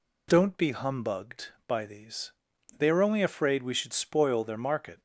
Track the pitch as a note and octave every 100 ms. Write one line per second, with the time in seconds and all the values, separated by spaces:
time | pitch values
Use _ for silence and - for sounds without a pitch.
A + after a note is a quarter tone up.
0 | _ _ - E3+ G3 F#3 D#3+ A2 C3+ C3+
1 | A2 F#2+ A2 - - _ - A#2 G#2 G#2
2 | A2 - - _ _ _ - _ D3+ E3+
3 | G#3 G#3+ F#3 - D3 C#3 B2+ B2 A#2+ -
4 | - D#3 C#3+ A#2+ A2 A2 C3 D3+ - E2+